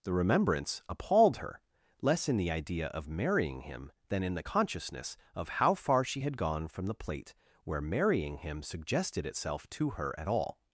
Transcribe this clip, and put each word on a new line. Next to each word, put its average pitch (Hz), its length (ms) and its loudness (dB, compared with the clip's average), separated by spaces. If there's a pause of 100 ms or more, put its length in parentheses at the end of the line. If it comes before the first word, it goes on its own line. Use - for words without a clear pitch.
The 92 100 0
remembrance 90 760 4
appalled 208 480 6
her; - 240 -10 (400)
less 151 260 2
in 127 100 4
the 90 120 2
idea 80 380 -2
of 76 200 -6
marrying 82 540 0
him 67 300 -12 (180)
than 95 140 0
in 92 100 0
the 82 100 -4
consciousness - 760 -4 (180)
of 87 140 -6
how 151 260 4
far 131 300 2
she - 160 -6
had 139 180 -2
gone 80 320 0
from 95 180 -6
the 110 80 -2
plate - 400 -8 (300)
where 80 160 -2
marrying 85 580 0
him 76 240 -6
suggested 90 640 -4
itself 73 440 -6
to 151 200 -2
her 73 280 -2
at 78 100 -4
all. 107 320 -2 (140)